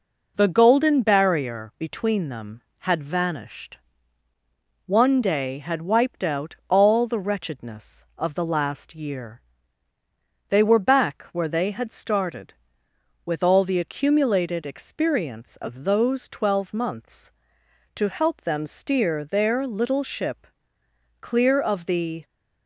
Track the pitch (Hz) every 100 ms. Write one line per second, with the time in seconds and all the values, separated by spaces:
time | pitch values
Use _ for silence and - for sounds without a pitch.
0 | _ _ _ - 202 170 233 277 311 294
1 | 220 202 196 165 127 117 110 _ 160 -
2 | 226 214 156 117 104 113 _ _ - 165
3 | 143 180 180 147 - - - - _ _
4 | _ _ _ _ _ _ _ _ - 202
5 | 262 262 214 151 131 139 143 165 170 220
6 | 254 _ 170 143 156 - _ 190 202 226
7 | 240 226 190 196 - 147 120 107 - -
8 | _ - 156 147 170 156 143 139 - 160
9 | 147 135 117 117 _ _ _ _ _ _
10 | _ _ _ _ _ 202 214 226 190 269
11 | 170 - - 170 160 160 190 208 240 -
12 | - 208 180 123 95 _ _ _ _ _
13 | _ _ - 165 175 190 185 180 170 -
14 | 285 294 269 196 170 170 151 - - -
15 | 330 277 151 110 - - 123 123 156 202
16 | 247 262 - - 208 196 190 214 240 113
17 | - - - _ _ _ _ _ _ -
18 | 202 - 320 - - 151 156 - - 269
19 | 190 151 147 202 214 247 269 202 240 269
20 | 277 - 160 120 _ _ _ _ _ _
21 | _ _ - 233 247 277 208 196 170 175
22 | 165 160 - _ _ _